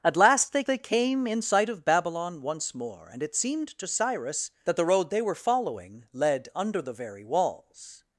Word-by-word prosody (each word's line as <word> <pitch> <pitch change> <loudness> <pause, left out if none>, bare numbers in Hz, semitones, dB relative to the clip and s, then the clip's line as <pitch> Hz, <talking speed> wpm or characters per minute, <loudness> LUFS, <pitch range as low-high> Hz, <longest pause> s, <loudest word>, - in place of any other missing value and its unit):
At 170 -1 +3
last 260 +8 +8
they 280 -1 +1
they 265 -1 +1
came 250 +3 0
in 225 +1 -1
sight 215 0 +3
of 215 -9 -7
Babylon 170 0 0
once 155 +3 -4
more, 110 -9 -11
and 125 - -14
it 150 0 -5
seemed 300 +6 0
to 190 - -8
Cyrus 220 - -1
that 175 - -1
the 170 - +2
road 185 +2 +3
they 210 +2 +1
were 200 -6 -2
following 120 - -3
led 135 0 0
under 190 0 -2
the 130 -5 -9
very 105 -4 -12
walls. - - -3
175 Hz, 200 wpm, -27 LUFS, 150-230 Hz, -, last